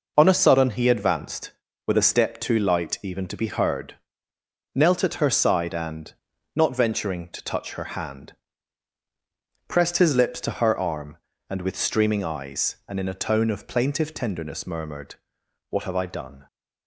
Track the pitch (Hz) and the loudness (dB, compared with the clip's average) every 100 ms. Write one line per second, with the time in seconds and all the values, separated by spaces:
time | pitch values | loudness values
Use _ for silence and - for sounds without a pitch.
0 | _ - 165 180 165 139 127 104 120 120 | _ 6 6 6 6 6 4 2 2 4
1 | 98 78 80 - - _ _ _ - 104 | 2 -2 -4 -12 -14 _ _ _ 0 2
2 | 98 120 113 - - 110 98 87 85 - | 4 2 0 -2 0 2 2 2 0 -6
3 | 95 90 92 95 85 - 92 69 71 - | -6 -6 -6 -4 -4 0 0 0 -8 -18
4 | _ _ _ _ _ _ _ 127 160 185 | _ _ _ _ _ _ _ 2 4 4
5 | 175 - 147 - 113 90 85 85 82 80 | 0 0 0 2 2 2 0 -4 -4 -6
6 | 80 _ _ _ _ 151 156 127 117 110 | -12 _ _ _ _ 0 0 2 0 0
7 | 104 90 85 - - - - - 82 - | -4 -6 -8 -12 -6 -6 -6 -10 -8 -6
8 | 78 69 69 _ _ _ _ _ _ _ | -6 -8 -16 _ _ _ _ _ _ _
9 | _ _ _ _ _ _ _ 175 170 - | _ _ _ _ _ _ _ 0 2 2
10 | 170 127 120 - - - 113 - 90 78 | 4 4 2 0 -6 0 0 2 -2 -4
11 | 73 73 _ _ _ 95 90 - - 110 | -8 -16 _ _ _ -4 -4 -4 -2 0
12 | 107 107 87 73 69 69 - - - 98 | 2 0 -2 -6 -8 -6 -6 -6 -8 -4
13 | 95 95 - 110 113 101 - 120 131 143 | -4 -4 0 2 2 -2 -2 0 0 -2
14 | 151 - 117 85 76 73 - 82 78 73 | -4 -2 -4 -4 -6 -8 -6 -6 -6 -8
15 | 73 - _ _ _ _ _ 98 101 92 | -12 -18 _ _ _ _ _ -4 -2 -4
16 | 92 90 67 69 69 _ _ _ | -4 -6 -10 -16 -20 _ _ _